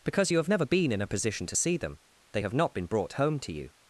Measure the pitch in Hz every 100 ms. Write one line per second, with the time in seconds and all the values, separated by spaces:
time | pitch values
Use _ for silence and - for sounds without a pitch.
0 | - 196 190 170 156 208 147 185 160 101
1 | 101 104 110 - 87 - - 175 76 71
2 | _ _ _ 104 98 123 170 - 87 107
3 | 90 - 147 147 - 78 131 _